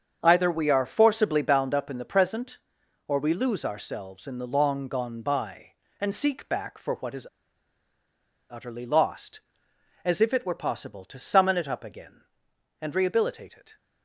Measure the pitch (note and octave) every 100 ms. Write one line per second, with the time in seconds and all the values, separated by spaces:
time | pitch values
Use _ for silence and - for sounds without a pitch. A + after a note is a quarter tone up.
0 | _ _ E3 F3 F3+ D#3+ D3+ C3+ B2 -
1 | A3 - G#3 D3+ C3+ C#3 C3+ C#3+ C#3 B2+
2 | B2 G3 F#3 A3 B3 - _ _ _ _
3 | - C#3+ D3 F3 C4 G#3 A#2 G#2 - A2+
4 | F#2+ F#2+ - B2 B2 C#3 D3 C#3 C3+ C3
5 | B2 A#2 A2+ C#3+ G#2 F#2 - _ _ _
6 | G3+ G3+ D4 C#4 - G#2+ F#2+ - - B2
7 | B2 C3 A#2 _ _ _ _ _ _ _
8 | _ _ _ _ _ A#2+ B2 A#2 A#2+ D#3
9 | A#2 - - - _ _ _ _ _ _
10 | F3+ E3+ A3+ C4+ F#3 - D3 A#2 A#2 G2
11 | F#2+ B2+ - G3 F#3 F3+ D3 B2+ A2 F#2+
12 | D#2+ - _ _ _ _ _ _ D3+ E3
13 | F#3 A3+ F3+ - F#2+ - - - _ _